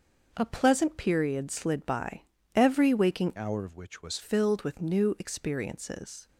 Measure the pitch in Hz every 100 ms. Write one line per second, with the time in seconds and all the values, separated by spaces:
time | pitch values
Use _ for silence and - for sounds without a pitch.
0 | _ _ _ - 226 - 262 262 311 -
1 | 202 170 147 135 139 - 160 147 - 123
2 | - - _ _ _ - 262 262 277 240
3 | 185 - 180 - 107 107 95 82 90 -
4 | 82 - - 214 214 208 147 - 165 185
5 | 208 - 190 - 160 143 98 - - -
6 | - - -